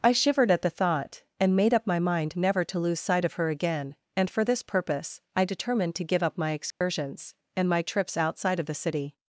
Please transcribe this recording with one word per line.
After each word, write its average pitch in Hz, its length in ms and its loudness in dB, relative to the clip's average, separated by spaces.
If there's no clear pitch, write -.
I 247 100 6
shivered 262 360 4
at 175 140 4
the 170 80 2
thought! 165 500 -2
and 190 160 4
made 214 200 4
up 220 100 0
my 180 140 0
mind 170 360 0
never 185 280 0
to 180 160 -4
lose 170 200 0
sight 180 240 0
of 170 100 -2
her 160 160 -2
again, 151 460 -4
and 190 160 0
for 220 120 0
this 240 200 0
purpose 160 580 -4
I 190 100 4
determined 185 500 -2
to - 80 -6
give 170 200 0
up - 160 -2
my 156 140 -2
excursions, 151 800 -6
and 185 140 2
my 170 140 2
trips - 340 -4
outside 175 420 -2
of 156 60 -4
the 151 80 -6
city. 147 420 -4